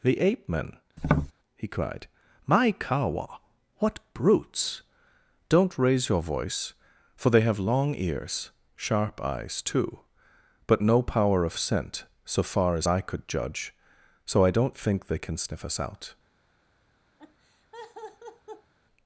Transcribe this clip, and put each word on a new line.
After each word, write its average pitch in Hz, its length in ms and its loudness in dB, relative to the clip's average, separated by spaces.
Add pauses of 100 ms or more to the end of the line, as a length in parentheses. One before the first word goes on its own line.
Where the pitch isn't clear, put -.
"The 127 160 2
ape 202 300 0
men," - 300 -4 (760)
he - 120 -8
cried. - 400 -6 (400)
"My 220 240 4
Kawa, 90 680 -4 (380)
what - 220 -2 (160)
brutes! - 680 0 (640)
Don't 180 300 4
raise 127 320 2
your 87 140 2
voice, 76 500 -6 (420)
for - 140 0
they 113 120 8
have 110 180 2
long 131 340 0
ears - 560 -6 (260)
sharp - 460 -2
eyes, 62 400 -6
too, - 380 -2 (680)
but 110 160 4
no 113 220 4
power 101 420 2
of 82 140 -4
scent, - 480 -4 (180)
so - 180 -2
far 90 340 0
as 80 120 -2
I 90 160 2
could - 260 -10
judge, - 460 -6 (500)
so 95 220 4
I 92 60 4
don't 117 260 0
think 101 300 -2
they 80 100 -2
can - 180 -6
sniff - 300 -10
us - 140 -6
out. - 340 -10 (3000)